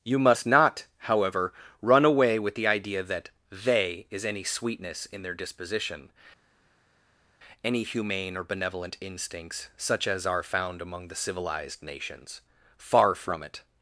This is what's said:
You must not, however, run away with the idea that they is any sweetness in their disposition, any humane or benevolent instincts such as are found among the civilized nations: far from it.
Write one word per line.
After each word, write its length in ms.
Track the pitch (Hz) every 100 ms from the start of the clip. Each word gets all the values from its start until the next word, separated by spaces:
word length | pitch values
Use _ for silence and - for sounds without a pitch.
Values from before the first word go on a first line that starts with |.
You 140 | 117 135
must 280 | 131 120
not, 400 | 117 139 156 - - _
however, 540 | - 110 95 92 92 - - _
run 240 | 110 131
away 340 | 151 139 123 110
with 160 | 101
the 120 | 110 110
idea 360 | 104 101 98
that 260 | 92 90 - _ _
they 560 | 95 120 117 92 87 -
is 160 | 98
any 180 | 110 104
sweetness 640 | 92 - 120 113 90 80 -
in 140 | 101
their 140 | 92
disposition, 760 | 87 90 - 87 107 - 80 65 _ - - _ _ _ _ _ _ _ _ _ _ - -
any 180 | 113 120
humane 540 | 110 120 104 95 95 92
or 80 |
benevolent 540 | 90 98 92 90 87 -
instincts 720 | 95 90 - 85 82 - - -
such 300 | - 113 107
as 200 | 95 92
are 160 | 90
found 400 | - 95 92 87
among 260 | 87 87 87
the 80 | -
civilized 680 | - 92 87 78 71 -
nations: 600 | 76 69 - 71 - - _ _ _ _
far 380 | - 120 101
from 280 | 87 - 82
it. 200 | 76 - _ _